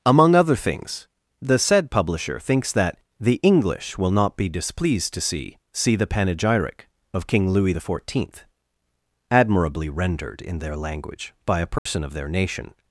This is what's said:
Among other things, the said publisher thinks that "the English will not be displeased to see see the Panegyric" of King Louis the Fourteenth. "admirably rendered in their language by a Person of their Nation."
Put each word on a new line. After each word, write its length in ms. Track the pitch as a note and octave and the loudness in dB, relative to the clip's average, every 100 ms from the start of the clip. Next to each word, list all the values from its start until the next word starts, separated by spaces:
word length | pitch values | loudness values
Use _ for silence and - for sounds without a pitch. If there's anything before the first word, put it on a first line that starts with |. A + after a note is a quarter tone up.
Among 300 | - C#3+ D#3+ | 6 6 8
other 220 | F3 E3 | 6 4
things, 520 | B2+ - D2 - - - _ _ _ | 0 -2 -6 -10 -14 -16 _ _ _
the 200 | - B2+ | 0 0
said 320 | - G3+ D#3 | 4 2 2
publisher 480 | A2+ E2+ D#2+ - B1+ | 0 0 -4 -6 -8
thinks 320 | - C3+ - | -2 -2 0
that 260 | A2+ F2+ - _ _ | 0 -2 -4 _ _
"the 200 | A#2 B2 | 0 4
English 560 | F#3+ F#3 F#2+ - - - | 6 6 4 -4 -8 -2
will 100 | F#2 | 0
not 260 | G2+ G2+ | 2 0
be 140 | - F#2+ | -2 -4
displeased 640 | E2+ - - E3+ G#2 - | -4 -8 -4 -2 0 -2
to 80 | - | -6
see 360 | - D#2+ A1 _ _ | -6 -6 -10 _ _
see 220 | - B2 | -2 0
the 120 | G#2+ G#2 | 0 0
Panegyric" 800 | A2 F#2+ E2+ G#2+ A2+ C#2 - _ _ _ | 0 -2 0 0 0 -2 -8 _ _ _
of 140 | F#2+ - | -8 -2
King 240 | A2 F#2+ | 0 2
Louis 220 | F#2+ F#2+ | 2 2
the 100 | E2 | -2
Fourteenth. 640 | - E2+ - C3 - - _ _ _ _ _ _ _ _ _ | -4 -6 -4 -6 -6 -12 _ _ _ _ _ _ _ _ _
"admirably 580 | B2 A2+ G2 D#2+ D#2 D#2 | 4 4 2 2 -2 -6
rendered 500 | C#2+ F2+ E2 B1 - | -2 -2 -2 -8 -12
in 200 | - E2+ | -10 -8
their 160 | D#2 | -6
language 580 | D2+ D#2 D#2 - - - _ - | -6 -6 -8 -10 -14 -16 _ -2
by 140 | E2+ | -2
a 120 | F2 | -2
Person 300 | - - F#2 | -4 -4 -6
of 100 | C#2+ | -6
their 160 | D2 C#2+ | -8 -4
Nation." 460 | F2+ F#2+ - - _ _ | -2 -2 -6 -12 _ _